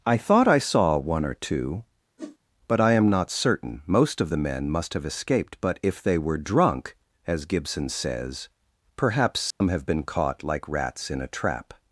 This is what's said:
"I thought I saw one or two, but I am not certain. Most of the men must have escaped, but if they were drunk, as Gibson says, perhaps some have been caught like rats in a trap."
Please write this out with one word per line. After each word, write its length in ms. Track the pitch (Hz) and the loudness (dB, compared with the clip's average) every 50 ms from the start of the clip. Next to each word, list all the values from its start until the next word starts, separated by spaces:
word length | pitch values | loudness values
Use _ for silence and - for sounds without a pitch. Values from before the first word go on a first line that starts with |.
| _ | _
"I 120 | 117 120 | 2 2
thought 300 | 113 - - 202 233 254 | 2 4 4 6 6 8
I 100 | 226 156 | 6 4
saw 400 | 139 - - - 120 95 80 76 | 4 2 2 4 4 4 4 4
one 260 | 73 69 78 82 80 76 | 2 0 0 -2 0 0
or 100 | 69 64 | -2 -4
two, 480 | _ - - 80 69 62 67 80 110 113 _ _ _ _ _ _ _ - - - _ _ _ _ _ _ - | _ -6 -4 -2 -2 -2 -4 -6 -8 -10 _ _ _ _ _ _ _ -16 -16 -16 _ _ _ _ _ _ -2
but 100 | 117 110 | 2 4
I 140 | 110 113 | 4 4
am 160 | 117 113 107 104 | 6 6 6 4
not 220 | 98 92 87 - | 4 2 0 -2
certain. 520 | - - - 135 104 - - 62 57 64 71 | -4 -2 0 0 0 0 -4 -12 -12 -12 -4
Most 360 | 90 90 113 147 147 - - | 0 2 4 4 2 0 -4
of 100 | 92 78 | -2 0
the 80 | 85 | 0
men 320 | 76 73 71 65 67 69 71 | 0 0 -2 -2 -4 -2 -2
must 240 | 76 85 82 - | -2 -2 -4 -4
have 120 | - 85 71 | -8 -6 -6
escaped, 520 | 76 - - - - 135 113 82 - - _ | -6 -8 -8 -2 0 0 0 0 -4 -8 _
but 180 | - 92 87 - | -2 -2 -2 0
if 220 | - 98 - - | -2 -2 -2 -2
they 160 | - 101 90 82 | -2 0 0 0
were 180 | 76 80 80 | 0 -2 -4
drunk, 600 | 76 73 73 101 151 180 135 73 62 - - _ _ _ _ _ _ _ | -4 -4 0 2 2 2 2 0 -4 -10 -12 _ _ _ _ _ _ _
as 180 | - 85 78 71 | -4 -4 -4 -2
Gibson 440 | 78 95 85 73 - - 80 73 67 | -2 -2 -2 -2 -4 -6 -4 -4 -4
says, 600 | - - - 73 62 60 64 65 67 - - - _ _ _ _ _ _ _ _ _ | -4 -4 -4 -4 -4 -4 -6 -8 -10 -12 -16 -18 _ _ _ _ _ _ _ _ _
perhaps 420 | - 139 117 104 139 123 107 - - | 0 0 0 2 2 2 2 0 -2
some 300 | - - - _ 101 90 | -6 -6 -2 _ 0 2
have 180 | 92 80 65 | 2 0 -2
been 160 | - 82 80 | -2 -2 -2
caught 400 | 71 - - 92 78 69 65 _ | -2 -2 -2 -2 0 0 -2 _
like 260 | - 76 76 76 - - | -4 -4 -4 -4 -4 -4
rats 420 | 76 71 67 62 - - - - | -4 -2 -2 -4 -6 -10 -10 -8
in 100 | 76 65 | -6 -6
a 80 | 65 64 | -6 -8
trap." 440 | - - - 98 65 57 - _ - _ _ _ | -8 -4 -4 -4 -4 -4 -10 _ -20 _ _ _